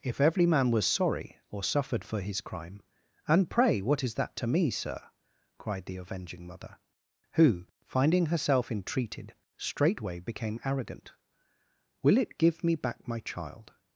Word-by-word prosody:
If 125 -1 -4
every 165 +5 +5
man 135 -8 +4
was 110 -6 +3
sorry, - - 0
or 100 -1 -7
suffered 130 0 0
for 110 -2 -4
his 100 +2 -3
crime," 90 +1 -10 0.5
"And 170 +3 +4
pray 235 - +3
what 140 +6 +1
is 120 -3 -2
that - - -3
to 120 - -2
me, 160 +2 +2
sir?" - - -5 0.5
cried 95 -3 -6
the 95 - -7
avenging 90 -1 -10
mother, 90 +1 -14 0.5
who, 110 - +5 0.2
finding 160 +7 +3
herself 140 -6 +1
entreated, 110 +3 -4 0.2
straightway 85 -1 -1
became 110 +3 -6
arrogant. 135 -2 -4 0.9
"Will - - +6
it - - -1
give 165 -1 +3
me 170 0 +3
back 130 -5 -6
my 115 -1 -3
child? - - -9
120 Hz, 155 wpm, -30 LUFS, 100-150 Hz, 0.9 s, Will